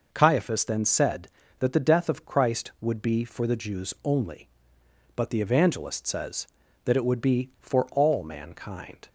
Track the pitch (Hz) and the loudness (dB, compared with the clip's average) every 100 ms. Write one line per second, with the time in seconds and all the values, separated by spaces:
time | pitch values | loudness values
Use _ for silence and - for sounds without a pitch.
0 | _ - 156 135 - 110 - 110 107 - | _ 4 4 4 -2 -4 -2 -2 0 2
1 | 135 - - _ _ _ 131 156 135 165 | 0 0 -12 _ _ _ 0 2 4 2
2 | 165 131 - 143 123 117 - _ 113 110 | 2 -6 -2 2 2 0 -8 _ -4 -2
3 | 113 113 117 - 120 117 104 95 92 - | 0 0 -2 -4 -2 -2 -4 -6 -6 -6
4 | 147 143 90 73 - _ _ _ _ _ | -2 0 -2 -8 -20 _ _ _ _ _
5 | _ - 117 113 101 127 180 87 73 - | _ -4 -2 -2 2 4 4 0 -8 -6
6 | - 85 76 - - _ _ _ - 127 | -6 -6 -6 -8 -12 _ _ _ 0 0
7 | 123 123 135 123 127 _ - 131 - - | 2 0 2 0 -2 _ 0 0 0 2
8 | 151 127 78 76 76 87 - 95 - - | 2 2 -4 -12 -14 -14 -12 -12 -12 -16
9 | - | -20